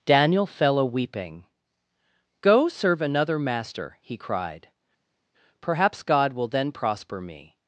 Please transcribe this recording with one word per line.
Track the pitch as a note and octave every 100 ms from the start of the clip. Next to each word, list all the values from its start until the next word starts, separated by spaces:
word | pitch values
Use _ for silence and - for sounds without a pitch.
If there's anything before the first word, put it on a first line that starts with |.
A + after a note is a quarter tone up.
Daniel | - C#3 D3+ F#3+ G3+
fell | - C#3+ C#3
a |
weeping." | C3 B2+ B2 G#2+ F2 E2 F#2 _ _ _ _ _ _ _ _ _
go | G3 A3+ E4
serve | - G3 E3+
another | D3 C#3+ D3+ D#3
master," | C#3 A#2+ A2 - D2 _
he | - A#2
cried," | - G2 F2 D#2+ - _ _ _ _ _ _ _ _ _
perhaps | - E3 G3 -
God | - C#3+ C#3
will | B2 A#2+
then | C3+ C#3
prosper | C#3+ A2+ G#2 - G2
me | F2+ D2+ D2+ _